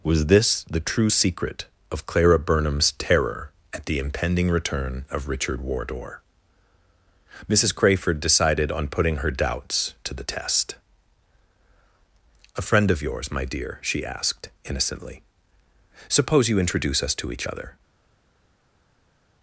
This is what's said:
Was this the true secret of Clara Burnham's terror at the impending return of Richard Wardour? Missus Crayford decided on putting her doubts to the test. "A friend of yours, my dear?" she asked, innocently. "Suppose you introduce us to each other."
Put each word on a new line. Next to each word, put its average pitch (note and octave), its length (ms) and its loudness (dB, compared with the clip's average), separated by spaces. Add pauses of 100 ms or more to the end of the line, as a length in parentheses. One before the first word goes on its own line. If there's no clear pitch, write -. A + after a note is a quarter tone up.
Was D#2+ 220 2
this G2+ 380 6
the - 160 -4
true A2 320 0
secret - 560 -2 (260)
of - 140 -6
Clara E2+ 340 6
Burnham's D#2 540 2
terror C#2+ 580 0 (220)
at - 120 -12
the D2+ 140 -2
impending F2 500 0
return C2+ 640 -2
of C#2+ 160 -6
Richard B1+ 320 -4
Wardour? B1+ 640 -8 (1300)
Missus G#2+ 240 2
Crayford F2+ 480 4
decided D#2 500 2
on D2+ 160 -2
putting D#2+ 300 0
her D2+ 140 -2
doubts - 640 -4 (100)
to - 80 -6
the - 100 -10
test. - 540 -4 (1800)
"A - 40 -4
friend G#2 300 2
of D#2 100 0
yours, B1 300 -6
my C2+ 140 -4
dear?" B1+ 360 -8
she - 240 -4
asked, - 440 -6 (160)
innocently. - 580 -6 (840)
"Suppose C#3 380 4
you A2 120 4
introduce C#2+ 420 0
us C#2+ 140 -2
to - 160 -8
each - 160 -6
other." - 320 -10 (1700)